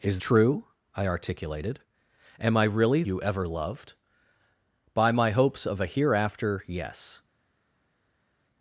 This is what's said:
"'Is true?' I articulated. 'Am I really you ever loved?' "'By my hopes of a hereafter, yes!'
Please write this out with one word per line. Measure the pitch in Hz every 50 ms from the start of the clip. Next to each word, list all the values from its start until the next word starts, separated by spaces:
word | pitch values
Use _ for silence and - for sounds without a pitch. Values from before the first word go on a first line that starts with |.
"'Is | - 101 98
true?' | 92 - - 120 110 110 123 147 214 - _ _ _ _ _ _
I | - 98
articulated. | 95 87 87 - - - - - 78 76 78 76 82 135 - _ _ _ _ _ _ _ _ _ - _ -
'Am | - 113 113
I | 110 107
really | 107 101 110 113 113 135 160
you | 170 104 92 92
ever | - 101 98 98 92 85
loved?' | 82 80 78 87 113 - - - - _ _ _ _ _ _ _ _ _ _ _ _ _ _ _ _ _ _ _ _
"'By | 110 110 117
my | 117 120 117 110
hopes | 98 127 131 139 - - -
of | - 107 95
a | 98
hereafter, | 87 - 135 147 147 113 101 107 104 - - - 107 101 92 - -
yes!' | 87 90 78 58 - - - - - - _ _ _ _ _ _ _ _ _ _ _ _ _ _ _ _ _ _ _ _ _ _ _ _ _ _ _ _